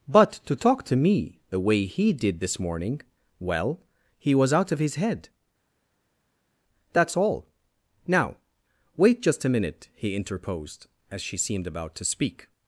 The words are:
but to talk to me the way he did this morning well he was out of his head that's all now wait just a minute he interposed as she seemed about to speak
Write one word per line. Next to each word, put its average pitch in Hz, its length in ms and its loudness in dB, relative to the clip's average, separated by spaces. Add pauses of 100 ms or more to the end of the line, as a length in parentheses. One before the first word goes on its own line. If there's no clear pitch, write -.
but 190 380 4
to 143 100 -2
talk 254 300 2
to - 100 0
me 143 440 0 (100)
the 92 100 -2
way 101 260 2
he 196 280 0
did 101 280 -2
this 90 200 -6
morning 90 420 -4 (400)
well 90 380 -2 (380)
he 143 160 0
was 135 180 4
out 180 200 0
of 151 80 -2
his 151 180 -2
head 202 320 -4 (1600)
that's 170 240 2
all 196 300 0 (600)
now 170 300 0 (580)
wait 233 260 4
just - 220 0
a 135 60 2
minute 104 440 -2
he 101 220 -4
interposed 92 720 -8 (240)
as 98 100 -10
she - 140 -10
seemed 95 320 -4
about 80 280 -8
to 98 100 -12
speak - 420 -6 (200)